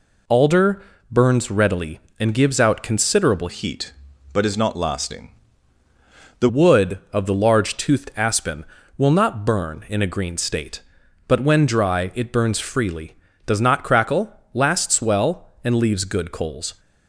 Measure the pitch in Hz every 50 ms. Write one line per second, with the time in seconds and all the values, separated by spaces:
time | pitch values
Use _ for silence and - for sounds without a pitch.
0 | _ _ _ _ _ _ 117 123 143 151 165 180 190 202 196 - - - _ _
1 | _ _ 110 120 123 127 127 123 - - 101 104 107 101 92 90 85 78 76 -
2 | _ _ _ _ 110 110 110 123 139 139 131 131 120 110 104 - - - 110 104
3 | - - - 208 196 143 101 82 87 87 - - - 85 64 - - - - -
4 | - - - _ _ - - 101 104 107 95 104 113 110 - 85 87 78 69 -
5 | - - - - - - _ _ _ _ _ _ _ _ _ _ _ _ _ _
6 | _ _ _ - - - _ _ 123 123 107 135 170 180 147 107 98 90 95 95
7 | _ _ - 104 95 98 98 98 107 113 113 110 101 - - - - - 143 123
8 | - - - 107 110 113 107 - - 85 78 73 82 - - - _ _ _ -
9 | 135 139 151 190 214 233 - 110 101 113 110 101 85 80 78 87 - - 104 104
10 | 104 90 82 101 92 85 85 82 - - - 80 73 71 - - _ _ _ _
11 | _ _ _ _ _ - 131 - 127 147 151 151 151 123 113 113 104 92 90 90
12 | 92 92 - 123 120 117 - 120 113 113 104 - - - - 135 117 95 82 80
13 | 80 80 _ _ _ _ _ _ _ - 110 101 117 127 135 - - - 127 117
14 | 110 - 139 175 220 214 - _ _ _ _ 127 131 147 175 - - - - -
15 | 117 110 104 98 110 151 180 - - - _ _ - 120 120 117 117 110 107 95
16 | 95 95 - 92 85 82 - - 85 80 67 - - - - _ _ _ _ _
17 | _